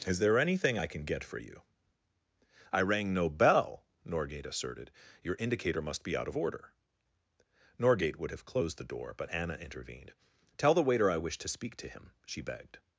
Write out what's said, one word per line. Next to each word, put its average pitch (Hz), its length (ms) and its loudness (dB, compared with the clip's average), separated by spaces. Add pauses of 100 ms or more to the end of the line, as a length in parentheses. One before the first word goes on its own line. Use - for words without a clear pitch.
"Is 90 140 0
there 107 200 6
anything 160 400 2
I 82 100 0
can 78 180 -8
get 76 200 -4
for - 140 -10
you?" 57 260 -14 (1080)
"I 95 100 2
rang 98 320 2
no 87 160 2
bell," 117 560 4 (200)
Norgate 73 400 -4
asserted. 62 460 -8 (320)
"Your 110 160 -2
indicator 110 420 -2
must 76 220 -6
be 82 120 -2
out 62 140 -2
of 69 80 -6
order." - 360 -4 (1040)
Norgate 101 380 2
would 80 140 -6
have - 140 -12
closed 85 320 -2
the - 80 -10
door, 60 320 -10
but - 140 -8
Anna 85 240 -4
intervened. 67 580 -14 (440)
"Tell 151 180 6
the 165 80 6
waiter 113 280 4
I 85 60 2
wish 82 220 -4
to - 100 -8
speak - 280 -8
to - 120 -12
him," - 240 -18 (120)
she - 160 -10
begged. - 380 -12 (200)